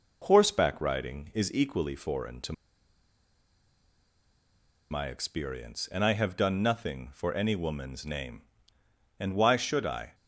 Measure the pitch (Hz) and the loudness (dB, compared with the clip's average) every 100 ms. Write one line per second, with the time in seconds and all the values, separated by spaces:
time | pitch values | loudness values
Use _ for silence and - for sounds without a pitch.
0 | _ _ - 202 208 - 78 - 73 67 | _ _ 8 8 8 4 2 2 -2 -2
1 | 64 71 73 110 95 135 139 95 73 67 | -4 -10 -6 -2 0 0 0 0 -2 -4
2 | - 69 60 62 - 80 _ _ _ _ | -4 -4 -6 -10 -10 -10 _ _ _ _
3 | _ _ _ _ _ _ _ _ _ _ | _ _ _ _ _ _ _ _ _ _
4 | _ _ _ _ _ _ _ _ _ 73 | _ _ _ _ _ _ _ _ _ -6
5 | 71 - - 82 69 64 58 - - 92 | -6 -8 -8 -6 -6 -8 -10 -12 -8 0
6 | 104 104 104 90 98 95 110 113 82 65 | 0 2 -2 2 0 2 0 0 -4 -8
7 | 64 - 87 - 107 101 80 76 67 65 | -12 -6 -4 0 0 0 -2 -4 -8 -10
8 | 76 71 64 57 _ _ _ _ _ _ | -8 -6 -8 -14 _ _ _ _ _ _
9 | _ _ 98 95 110 123 - 147 87 60 | _ _ -4 4 4 4 2 -2 -2 -6
10 | 57 _ | -10 _